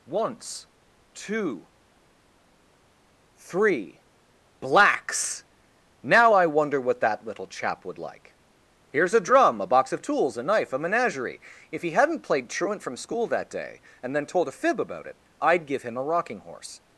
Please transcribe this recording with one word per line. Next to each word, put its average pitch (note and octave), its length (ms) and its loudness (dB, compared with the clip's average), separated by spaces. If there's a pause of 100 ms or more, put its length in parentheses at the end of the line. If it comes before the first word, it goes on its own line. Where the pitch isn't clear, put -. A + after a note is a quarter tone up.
"Once, D#3+ 600 -6 (480)
two, F#3+ 560 -6 (1600)
three, E3+ 680 -2 (580)
blacks! - 880 2 (560)
Now A3 320 6
I F#3 160 6
wonder D3 340 0
what B2 200 0
that G#2+ 220 0
little G2 220 -10
chap F#2 400 -6
would F2 140 -10
like - 360 -14 (520)
here's F3 260 0
a A3+ 60 6
drum, F3 420 4
a F#2 60 -4
box C3 240 4
of E3+ 100 -6
tools, F3 360 -2
a A#2+ 60 -8
knife, F3+ 300 0
a C3+ 40 -4
menagerie. D#3+ 640 -2 (300)
If D#3+ 120 -8
he E3 80 -4
hadn't C4 300 2
played C3+ 260 -2
truant F3+ 360 -4
from C3 120 -8
school A3 320 -4
that A2+ 220 -2
day, C#2+ 320 -10 (200)
and C3 140 -6
then D3 100 0
told E3+ 220 0
a C3 40 -10
fib D#4 280 -2
about F2 260 -8
it, - 140 -16 (200)
I'd E3 280 2
give C3+ 160 -4
him A#2+ 140 -8
a C3 60 -6
rocking D3+ 360 -4
horse." - 420 -18 (160)